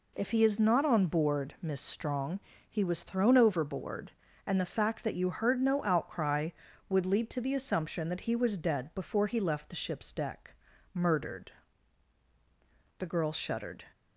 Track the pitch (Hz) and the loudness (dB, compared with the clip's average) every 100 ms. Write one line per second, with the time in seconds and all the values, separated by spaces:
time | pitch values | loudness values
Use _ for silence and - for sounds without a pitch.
0 | _ - 202 226 220 208 214 240 294 226 | _ -6 -2 4 4 4 4 4 4 4
1 | 180 165 151 147 131 - 160 139 - - | 4 2 2 0 -4 -6 -6 -4 -6 -6
2 | 151 143 139 190 - - _ - 180 170 | -4 -2 -4 -6 -10 -20 _ -4 -2 -2
3 | - 185 208 262 226 175 147 139 - - | -4 2 6 6 6 4 -4 -4 -6 -8
4 | - _ _ _ - 190 180 - 214 226 | -10 _ _ _ -2 -2 0 0 0 0
5 | 208 170 185 160 226 254 262 285 - 185 | -4 0 -2 0 0 2 0 0 2 0
6 | - - 151 147 156 - - - _ 190 | 0 -4 0 0 -2 -8 -20 -20 _ 0
7 | 185 202 233 254 247 269 - 180 156 - | 2 0 0 -4 -2 -2 0 -2 -2 -4
8 | 160 180 - 233 240 196 165 143 135 - | -4 -4 -2 0 0 0 -2 -2 -4 -10
9 | - 208 202 233 185 151 - 175 - 143 | -2 0 0 0 0 -2 -6 -8 -6 -8
10 | - - 143 - - - _ - _ 180 | -8 -6 -6 -8 -20 -20 _ -20 _ -2
11 | 175 156 - 92 - - _ _ _ _ | 2 2 -2 -10 -14 -20 _ _ _ _
12 | _ _ _ _ _ _ _ _ _ _ | _ _ _ _ _ _ _ _ _ _
13 | 170 175 156 156 - 117 90 - - _ | -4 0 0 -2 -4 -4 -6 -12 -18 _
14 | _ | _